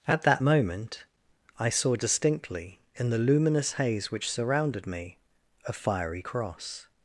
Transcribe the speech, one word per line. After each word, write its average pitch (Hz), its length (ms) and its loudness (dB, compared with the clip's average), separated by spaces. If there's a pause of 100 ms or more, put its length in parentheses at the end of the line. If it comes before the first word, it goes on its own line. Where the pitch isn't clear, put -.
At 160 160 0
that 135 200 4
moment 113 640 0 (540)
I 117 120 0
saw 127 260 0
distinctly, 110 840 -2 (140)
in 120 160 -2
the 117 80 2
luminous 147 540 4
haze 117 400 -2
which - 180 -4
surrounded 127 560 -2
me, 90 320 -8 (460)
a - 80 -6
fiery 90 500 -2
cross. - 680 -8 (160)